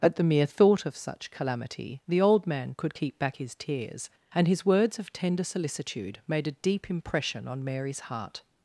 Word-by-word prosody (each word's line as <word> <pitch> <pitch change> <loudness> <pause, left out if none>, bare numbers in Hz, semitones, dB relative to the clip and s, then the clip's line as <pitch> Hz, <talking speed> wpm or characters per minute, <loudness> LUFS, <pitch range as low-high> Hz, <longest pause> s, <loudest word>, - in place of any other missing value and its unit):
At 170 +1 +6
the 180 - +1
mere 150 -3 +5
thought 200 +6 +6
of 155 - -5
such - - -9
calamity 130 -1 -6
the 175 +2 +3
old 205 -1 +6
man 140 -6 -3
could 160 +2 -4
keep 150 -5 -5
back 140 0 -1
his 130 -6 -9
tears, 135 -7 -6 0.2
and 175 0 +4
his 190 +1 +2
words 215 +4 +5
of 200 - -9
tender 180 +1 -1
solicitude 145 - -5
made 155 0 -1
a - - -1
deep 190 +8 -2
impression 165 -4 -3
on 130 +1 -7
Mary's 135 +1 -4
heart. 115 -5 -9
155 Hz, 195 wpm, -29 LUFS, 135-180 Hz, 0.2 s, At